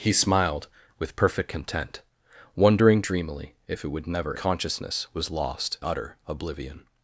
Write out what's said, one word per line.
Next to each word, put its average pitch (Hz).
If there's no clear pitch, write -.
He 107
smiled 92
with -
perfect 98
content, -
wondering 107
dreamily 80
if -
it 73
would 73
never 85
consciousness -
was -
lost -
utter 80
oblivion. 73